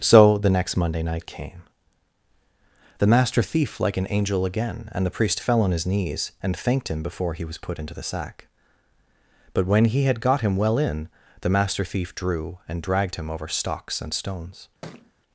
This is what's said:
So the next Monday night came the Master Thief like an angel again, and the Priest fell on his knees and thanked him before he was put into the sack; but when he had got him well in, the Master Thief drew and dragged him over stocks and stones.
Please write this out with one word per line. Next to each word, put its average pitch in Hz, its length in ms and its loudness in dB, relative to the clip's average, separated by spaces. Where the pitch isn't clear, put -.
So 107 360 8
the 104 100 2
next 92 280 0
Monday 82 260 0
night 82 240 -4
came 80 340 -14
the 104 80 4
Master 120 360 4
Thief - 380 -2
like 98 160 0
an 95 140 -2
angel 98 340 0
again, 90 480 -4
and 95 140 0
the 92 40 0
Priest - 300 0
fell 120 200 2
on 95 120 2
his 85 140 -2
knees 90 440 -2
and 92 160 -2
thanked 131 320 -2
him 80 140 -4
before 80 320 -4
he 80 100 -8
was 78 140 -8
put - 220 -8
into 78 140 -8
the 78 80 -12
sack; - 440 -8
but 92 140 0
when 107 200 4
he 131 180 2
had 123 160 0
got 131 200 2
him 101 140 0
well 110 240 2
in, 80 300 -2
the 92 100 0
Master 98 340 0
Thief 90 300 -6
drew 87 440 -4
and 82 120 -4
dragged 95 360 -2
him 80 120 -6
over 80 200 -8
stocks - 520 -6
and 80 140 -8
stones. 90 540 -10